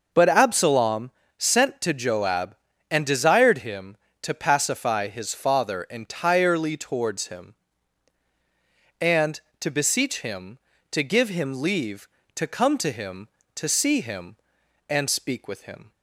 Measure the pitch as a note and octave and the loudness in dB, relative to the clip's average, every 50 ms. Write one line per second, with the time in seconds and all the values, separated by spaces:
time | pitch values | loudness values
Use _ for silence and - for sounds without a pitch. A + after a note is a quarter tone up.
0 | _ _ _ E3+ F3 F3 D#3+ G3+ C4 B3+ - - - D#3 C#3 B2+ A#2 A2 A2 A2 | _ _ _ 6 6 6 6 6 4 4 4 0 2 4 4 4 2 2 0 -4
1 | A#2 B2+ _ _ _ _ _ _ - - - A#3 C4 C4+ - _ - F3 D3+ C3 | -6 -12 _ _ _ _ _ _ -2 2 4 4 2 2 0 _ -4 -4 -4 -2
2 | A#2 B2+ A2 G#2+ G2+ F#2+ F#2 F2 F2+ G2 - _ _ _ _ _ _ _ D#3+ D#3 | -2 -2 0 0 0 0 0 -2 -2 -6 -10 _ _ _ _ _ _ _ -2 -2
3 | D3+ C3+ C#3+ B2 B2+ D#3+ F3 A3+ B3+ B3+ F#3+ C3 A2+ A#2 G2+ G2 F#2+ G2 G#2 _ | 0 0 -2 4 4 6 6 8 6 4 4 2 -4 -8 -10 -10 -12 -14 -20 _
4 | _ _ _ _ - - D3 _ - E3 C#3+ C#3+ - - C3 - - B2 A2+ G#2 | _ _ _ _ -8 -8 -8 _ 2 2 2 2 2 -2 -4 -4 -2 -2 -2 -2
5 | G2+ G2+ G2+ A#2 G#2+ - - - - C3+ C3+ C3+ A#2+ G2+ G2 F2+ E2+ _ - A#2+ | -2 -6 -8 -10 -10 -10 -10 -4 0 0 2 2 0 -2 -6 -8 -8 _ -12 -14
6 | A2 _ - - - E3+ F3+ F3+ F3+ F3+ E3+ E3 D#3+ D#3 D#3 D3 - - C#3+ B2 | -12 _ -12 -4 0 2 2 4 4 2 2 0 -2 -4 -6 -8 -6 -6 -4 -2
7 | A#2 A2 G2+ F#2+ - - F#2 F2+ F2 G2 G#2+ _ _ _ _ _ _ _ _ _ | -2 -4 -4 -6 -10 -10 -12 -16 -16 -20 _ _ _ _ _ _ _ _ _ _
8 | _ _ _ _ _ _ _ _ _ _ _ _ _ _ _ _ _ _ _ _ | _ _ _ _ _ _ _ _ _ _ _ _ _ _ _ _ _ _ _ _
9 | E3 E3+ E3+ D#3+ D#3 D3+ D3+ - _ _ _ _ - E3 C3 D3 C#3+ - - B3 | 2 2 4 4 2 0 -2 -10 _ _ _ _ -6 -2 -2 0 0 0 2 0
10 | C4+ C4+ - - - A#2+ G2+ F#2 F#2 F#2+ A#2 _ _ _ _ _ _ _ - D#3+ | 0 -2 -4 -8 -6 -8 -8 -8 -10 -14 -18 _ _ _ _ _ _ _ -4 -4
11 | C#3+ B2+ E3+ A#3 B3+ G#3 F3+ F3 D3 C3+ C3+ B2+ C#3+ F#3 G#3 F3+ B2 G#2 G2+ G2+ | -2 2 2 2 2 2 0 -4 -4 -4 -4 -2 -2 0 0 0 -2 -4 -8 -10
12 | - _ _ _ _ _ _ - E3 - - - A3+ C#4 D4+ B3+ - D#3 A2+ A2+ | -16 _ _ _ _ _ _ -8 -8 -6 -2 0 2 2 2 0 -2 -4 -4 -4
13 | G#2 F#2+ F#2 F#2 G#2 _ _ _ _ _ _ - - D3 - - - C#4+ D4+ C4 | -8 -8 -8 -12 -14 _ _ _ _ _ _ -8 -4 -2 -2 0 2 2 0 0
14 | D3 A2+ G#2 F#2 F2 F2+ - _ _ _ _ _ _ _ _ _ _ - D3 D3 | -2 -4 -8 -8 -10 -12 -18 _ _ _ _ _ _ _ _ _ _ -2 -2 -2
15 | C#3+ C3 - - _ - B2+ A2 - - G2 - - - F#2+ - - A2 _ _ | 0 0 -4 -4 _ -6 -6 -6 -6 -10 -12 -10 -12 -18 -18 -18 -20 -20 _ _